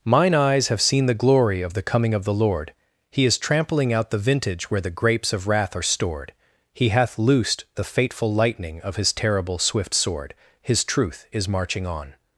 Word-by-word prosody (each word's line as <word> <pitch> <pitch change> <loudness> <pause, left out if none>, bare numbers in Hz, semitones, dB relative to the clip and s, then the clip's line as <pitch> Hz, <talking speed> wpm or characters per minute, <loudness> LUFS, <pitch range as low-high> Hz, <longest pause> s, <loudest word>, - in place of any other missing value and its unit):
"Mine 165 +10 +5
eyes 135 -3 +3
have 115 -5 -1
seen 135 -1 +4
the 125 - +3
glory 120 -5 +3
of 90 -1 -7
the - - -3
coming 115 -1 0
of 105 - -2
the 105 - -2
Lord, 105 -1 -1 0.4
He 135 - +1
is 120 -5 +4
trampling 150 -4 0
out 110 0 -1
the 110 - -2
vintage 105 -6 -2
where 105 -2 -1
the 95 - -5
grapes 115 +4 0
of 105 -3 -5
wrath 105 -2 0
are - - -6
stored; - - -2 0.4
He 120 - +1
hath 120 0 +1
loosed 120 -1 +2
the - - -4
fateful 115 -3 -2
lightning 105 -8 -1
of 100 +2 -8
His 105 -4 +2
terrible 95 -5 -2
swift - - 0
sword: - - 0 0.3
His - - +1
Truth - - -3
is 105 -3 -3
marching 95 0 -3
on. 75 -6 -9
110 Hz, 200 wpm, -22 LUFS, 95-125 Hz, 0.4 s, Mine